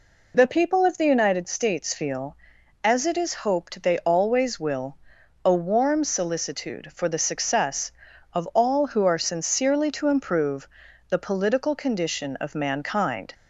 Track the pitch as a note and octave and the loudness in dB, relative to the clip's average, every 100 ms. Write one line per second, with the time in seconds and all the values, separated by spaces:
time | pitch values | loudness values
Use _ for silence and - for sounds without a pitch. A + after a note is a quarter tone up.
0 | _ _ _ - B3+ D#4+ E4+ F#4 F#4 F4 | _ _ _ 4 4 4 2 4 2 4
1 | D4+ B3+ G#3 F3+ F3 - A3+ A#3 - - | 2 4 4 2 -2 -2 -2 -2 -4 -4
2 | D3 C3 C#3 - - - _ _ G#3 B3 | -4 -4 -6 -12 -20 -20 _ _ 0 2
3 | D4+ E4+ F4 - A3 F3+ - - F3+ F3 | 0 -2 -4 -4 -2 -2 -4 -4 0 0
4 | E3+ E3+ G#3 B3 C4 - D#3 C3 C3 - | 2 2 4 2 0 -2 -4 -4 -6 -12
5 | - - _ _ F#3 F3+ E3+ A3 C4+ D4+ | -20 -20 _ _ 2 2 2 2 2 2
6 | C#4+ - E3+ E3 - C#3+ - A#2+ - - | 0 -2 -2 -4 -6 -8 -10 -12 -14 -4
7 | F3 D#3+ - D#3+ - A#3 C#3+ - - _ | -2 -2 -4 -4 0 0 0 -4 -10 _
8 | - - _ F3 F3 - A#3+ C#4 C#4+ A3 | -20 -20 _ -6 0 2 2 2 0 2
9 | F#3+ E3 - E3+ E3 - C4 C#4+ D4+ - | 2 2 -2 -4 -4 0 2 2 0 0
10 | D4 C#4 - E3+ D3 C#3 - - - - | 0 0 2 0 0 -4 -10 -20 -20 -20
11 | _ F3+ - F#3+ G3+ C4 D4+ D4 C4+ G#3 | _ -4 -2 0 0 0 0 -2 -2 -2
12 | E3 - C#3+ C3 D3+ D3+ C#3+ C#3 C#3+ G#3 | -2 -4 -6 -6 -6 -4 -2 -4 -2 -2
13 | F3 A2+ F2+ - | -2 -4 -10 -20